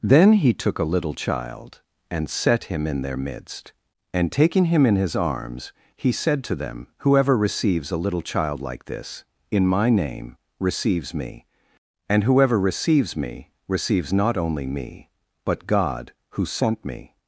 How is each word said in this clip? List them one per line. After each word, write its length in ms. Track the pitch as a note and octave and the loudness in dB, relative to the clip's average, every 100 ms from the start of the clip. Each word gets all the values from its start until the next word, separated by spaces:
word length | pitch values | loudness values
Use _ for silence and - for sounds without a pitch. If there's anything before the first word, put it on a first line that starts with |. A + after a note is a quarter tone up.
Then 300 | G#2 C#3 G3 | 6 8 8
he 200 | G#3+ C#3+ | 6 4
took 260 | - G#2+ F2 | 2 -2 -2
a 40 | |
little 300 | D#2+ F2+ D#2+ | 0 0 -2
child 680 | D2 - C2 A#1+ A1 A#2+ - _ _ _ | -6 -4 -4 -6 -12 -16 -20 _ _ _
and 200 | E2 D2+ | -6 -4
set 340 | - - A#2+ | 0 2 0
him 220 | - E2 D#2 | 0 -4 -2
in 160 | C#2 | -4
their 160 | C2+ C2 | -4 -4
midst. 540 | C2+ A1+ - - - _ _ _ _ | -6 -8 -14 -18 -20 _ _ _ _
And 200 | F2+ E2+ | -2 0
taking 340 | - E3 F#3+ E3+ | 2 2 2 2
him 200 | E3 C3 | 4 4
in 100 | G2 | 4
his 180 | F#2 | 2
arms, 580 | A2+ E2 B1 A#1 A#1+ - _ _ _ | 0 -2 -2 -8 -10 -14 _ _ _
he 160 | C3 | -2
said 300 | - - D3 | 0 -2 -2
to 120 | - D#2+ | -4 -4
them, 320 | C2 A#1 - _ | -4 -8 -14 _
"Whoever 380 | C#3 C#3 C3+ B2 | 2 4 4 2
receives 560 | G#2 - G2+ E2+ C#2 | 2 2 0 0 -2
a 60 | E2+ | -2
little 240 | F#2+ F2 | -2 -2
child 380 | - - D#2 D2 | -2 -2 -2 -4
like 260 | C2 B1+ - | -8 -10 -10
this, 380 | A1+ - - _ _ _ | -10 -10 -16 _ _ _
in 160 | G#2 F#2 | 0 2
my 240 | F#2+ A2+ | 2 2
name, 460 | A2 D2 A1+ A#1 - _ _ | 2 0 -6 -12 -16 _ _
receives 560 | F#2 - A#2 F2 D2 | -2 0 -2 -2 -4
me; 320 | D#2+ B1 G#1+ _ _ _ _ _ _ _ | -6 -8 -12 _ _ _ _ _ _ _
and 160 | G#2 | 0
whoever 340 | G#2+ C3 C3+ A2+ | 4 4 4 4
receives 580 | F#2+ - - D#3 G2+ D#2 | 0 0 2 2 2 -4
me 340 | B1+ B1 - _ - | -6 -8 -16 _ -4
receives 440 | F#2+ - G2 D2+ | -4 0 0 2
not 240 | G2 G#2 G2+ | 0 2 0
only 300 | E2 D2+ C2+ | -2 -2 -4
me, 440 | C#2 A#1+ G1+ - _ _ _ | -6 -6 -14 -20 _ _ _
but 240 | - F2 - | -4 -4 0
God 440 | G#2 E2 B1 A#1 _ _ | 0 0 -4 -10 _ _
who 140 | - | -6
sent 400 | F2 - A#2 A2+ | -4 0 -2 -2
me. 280 | - A#1 - _ | -6 -10 -14 _